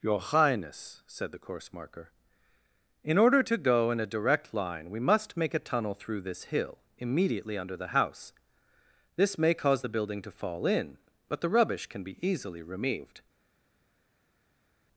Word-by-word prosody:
"Your 105 -1 +1
Highness," 125 - +1
said - - -7
the - - -13
course - - -11
marker, - - -14 0.9
"in 155 +5 +3
order 255 +5 +8
to 230 -1 +1
go 120 - +3
in 120 - -1
a 110 - -1
direct 140 +9 +1
line 90 -6 -5
we 110 +4 -6
must 210 - +2
make 165 -1 0
a 160 - +1
tunnel 115 -8 -3
through 105 +1 -7
this 90 -1 -8
hill, - - -3 0.2
immediately 125 - -1
under 95 -1 -6
the - - -7
house. - - 0 0.8
This 195 +2 +2
may 160 +1 +5
cause 140 -5 +2
the 125 - -4
building 105 -2 -3
to - - -12
fall 85 -1 -5
in, - - 0 0.3
but - - -5
the 170 - 0
rubbish 230 +2 +3
can 95 - -10
be 95 - -11
easily 100 - -3
removed." 100 +9 -5
115 Hz, 165 wpm, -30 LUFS, 100-160 Hz, 0.9 s, order